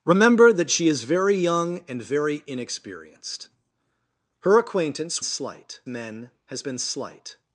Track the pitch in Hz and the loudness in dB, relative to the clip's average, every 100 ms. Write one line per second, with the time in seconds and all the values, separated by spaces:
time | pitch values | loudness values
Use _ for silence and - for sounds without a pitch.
0 | - 185 226 233 233 185 156 - 165 143 | 4 6 6 8 8 6 0 2 2 0
1 | 113 175 196 196 170 170 170 175 - 123 | 0 0 2 2 2 0 -2 -6 -10 -12
2 | 107 143 151 147 147 127 117 - 104 87 | -4 -4 -2 -6 -8 -10 -8 -10 -12 -16
3 | 78 _ - - - _ _ _ _ _ | -18 _ -16 -14 -18 _ _ _ _ _
4 | _ _ _ _ 180 220 233 196 160 - | _ _ _ _ 4 4 2 -4 -4 -6
5 | 165 - - - 123 - _ - - 120 | -8 -8 -8 -8 -10 -12 _ -18 -14 -12
6 | 113 110 120 _ _ 131 143 127 - 143 | -12 -14 -18 _ _ -12 -10 -8 -8 -8
7 | 107 - - - _ | -10 -14 -20 -20 _